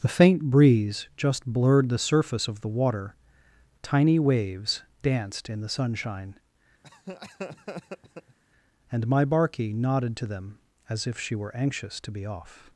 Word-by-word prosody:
The - - +2
faint 175 -2 +6
breeze 125 -7 +5
just 140 -2 -1
blurred 130 +2 +4
the 120 -1 -1
surface 150 -7 +1
of 105 -3 -9
the 110 - -7
water, 110 -3 -2 0.7
tiny 150 +3 +4
waves 110 -9 0 0.2
danced 125 -8 -3
in 110 -2 -8
the 110 - -9
sunshine, 105 -6 -6 2.5
and 115 -1 -3
my 140 +3 +3
barkie 140 -9 0
nodded 125 -1 -1
to 120 - -6
them 100 0 -11 0.3
as 110 +1 -5
if 120 -3 -6
she 115 - -5
were 105 +2 -8
anxious 135 +2 -5
to - - -12
be 100 -1 -10
off. 105 -4 -13
120 Hz, 140 wpm, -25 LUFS, 105-135 Hz, 2.5 s, faint